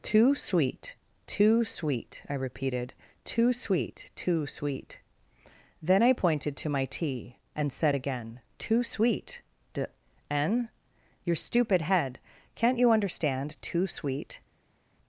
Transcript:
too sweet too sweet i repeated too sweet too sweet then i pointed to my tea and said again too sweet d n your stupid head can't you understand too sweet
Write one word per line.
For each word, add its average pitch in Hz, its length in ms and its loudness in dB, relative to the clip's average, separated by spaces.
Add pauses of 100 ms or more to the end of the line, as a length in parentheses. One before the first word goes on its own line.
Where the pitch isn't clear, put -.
too 233 300 4
sweet - 600 0 (320)
too 220 360 4
sweet - 640 -2
i 147 60 -4
repeated 127 600 -4 (300)
too 240 300 2
sweet - 640 -2
too 165 320 -2
sweet - 520 -6 (840)
then 185 200 4
i 254 100 4
pointed 156 460 0
to - 120 -2
my 139 160 0
tea 127 520 -4 (160)
and 147 180 -2
said 147 240 2
again 123 440 -6 (200)
too 240 240 0
sweet - 580 -2 (320)
d 139 120 -2 (440)
n 185 400 0 (540)
your 170 120 0
stupid 220 460 2
head 151 380 0 (340)
can't 240 240 2
you 240 140 4
understand 147 680 0
too 180 280 -2
sweet - 520 -4 (680)